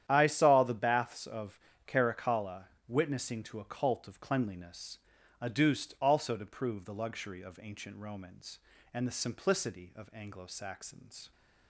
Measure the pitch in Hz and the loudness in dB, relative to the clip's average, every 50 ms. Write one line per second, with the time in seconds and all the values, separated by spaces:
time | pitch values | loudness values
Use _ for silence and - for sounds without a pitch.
0 | _ - 139 143 151 151 - - 160 147 139 131 131 120 117 101 120 120 120 123 | _ 4 6 6 6 6 6 6 8 10 10 10 8 4 0 0 2 4 4 2
1 | 117 - - - - 120 113 113 107 98 - _ _ - _ _ _ - - 135 | 2 -2 -8 -14 -12 -10 -8 -8 -8 -10 -12 _ _ -20 _ _ _ 0 4 4
2 | 123 117 110 - - 123 117 110 104 95 92 95 98 - _ _ _ - 117 139 | 4 4 2 0 0 0 0 0 -2 -4 -8 -12 -16 -20 _ _ _ -2 0 0
3 | 165 147 139 123 - - 123 110 104 - - 107 98 - - - - 135 117 - | 0 2 -2 -4 -4 -6 -8 -8 -8 -10 -10 -12 -12 -12 -6 -2 0 0 0 0
4 | - 107 98 - - - 139 131 120 101 92 90 87 85 - - - - - - | -6 -18 -18 -18 -2 0 2 2 2 0 -4 -10 -12 -14 -16 -16 -16 -16 -16 -18
5 | _ _ _ _ _ _ _ _ 120 120 101 139 151 151 131 - - - - _ | _ _ _ _ _ _ _ _ -8 -4 2 4 4 4 4 0 -4 -12 -8 _
6 | 135 139 147 147 - - 117 98 104 95 - - 135 120 110 101 87 104 101 101 | 4 4 4 4 2 -4 -4 -4 -6 -12 -6 -4 -4 -4 -4 -6 -10 -10 -8 -6
7 | 113 113 110 - - 104 92 90 92 95 87 92 104 107 101 101 - 101 104 101 | -6 -6 -6 -8 -10 -10 -10 -12 -12 -14 -16 -14 -14 -14 -12 -12 -14 -14 -12 -12
8 | 104 104 104 98 92 90 92 98 98 - - - _ _ - - - _ - 123 | -10 -10 -10 -10 -12 -14 -16 -18 -18 -18 -18 -18 _ _ -20 -20 -20 _ -4 -2
9 | 127 120 - - - 123 107 - - 190 190 190 - 120 92 90 90 90 - - | -2 -2 -2 -4 -6 -6 -6 -2 0 0 0 2 -2 -6 -8 -10 -16 -16 -16 -16
10 | 101 - - 113 104 101 98 95 92 90 - - 104 98 95 - - - - - | -18 -16 -14 -14 -12 -12 -12 -12 -14 -12 -12 -10 -10 -10 -12 -12 -14 -18 -18 -18
11 | - 104 - - - - _ _ _ _ _ _ _ | -20 -20 -20 -20 -20 -20 _ _ _ _ _ _ _